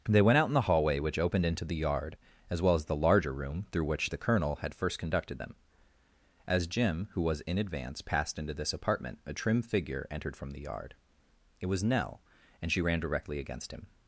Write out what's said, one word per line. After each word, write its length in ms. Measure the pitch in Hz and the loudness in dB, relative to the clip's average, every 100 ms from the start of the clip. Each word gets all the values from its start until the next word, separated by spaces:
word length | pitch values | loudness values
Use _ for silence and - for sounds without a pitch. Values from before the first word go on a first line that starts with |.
| - | 6
They 120 | 104 | 8
went 160 | 101 139 | 8 6
out 100 | 147 | 6
in 60 | |
the 80 | 143 | 2
hallway 380 | 104 82 76 73 | 4 4 4 2
which 200 | 78 - | 0 0
opened 260 | 85 95 | 2 2
into 200 | 85 82 | 2 0
the 100 | 80 | -2
yard 420 | 82 76 69 73 - - _ - | -2 0 0 -4 -12 -20 _ -6
as 120 | 85 | 0
well 140 | 92 | 4
as 100 | 82 | 4
the 100 | 76 | 2
larger 380 | 76 80 101 73 | 2 6 6 4
room 320 | 67 69 80 98 | -6 -6 -6 -2
through 140 | 87 | -2
which 240 | 76 76 - | 0 0 -2
the 80 | 73 | -4
colonel 400 | - 113 73 73 | 0 2 0 -2
had 180 | - | -6
first 240 | - 92 - | -4 -4 -4
conducted 400 | 82 87 - 65 | -2 -2 -2 -10
them. 180 | - - _ _ _ _ _ _ _ _ - | -10 -14 _ _ _ _ _ _ _ _ -2
As 180 | 92 | -2
Jim, 440 | 85 117 117 80 90 | 0 0 0 0 -4
who 100 | - | -2
was 200 | 82 76 | 0 -2
in 180 | - 90 | -2 -4
advance, 420 | 104 76 64 64 | -2 -6 -8 -12
passed 380 | - 76 76 - | -4 -2 -2 -6
into 160 | 76 | -6
this 180 | 71 76 | -4 -6
apartment 460 | - - 104 62 - - | -4 -2 -2 -4 -10 -10
a 80 | |
trim 260 | 78 110 117 | -4 0 0
figure 460 | 117 104 78 67 - | 2 -2 -2 -6 -6
entered 260 | 76 - | -6 -6
from 160 | - 69 | -8 -10
the 120 | 71 | -10
yard. 320 | 71 52 - - _ _ _ _ _ _ | -10 -10 -12 -20 _ _ _ _ _ _
It 60 | 92 | -2
was 160 | 95 | 0
Nell, 380 | 107 127 57 - _ _ _ _ | 2 0 -2 -10 _ _ _ _
and 120 | - | -2
she 100 | - | 0
ran 200 | 85 82 | 2 0
directly 360 | 78 71 - 73 | 0 -4 -4 -8
against 340 | 65 62 - | -6 -10 -12
him. 180 | - - _ | -14 -16 _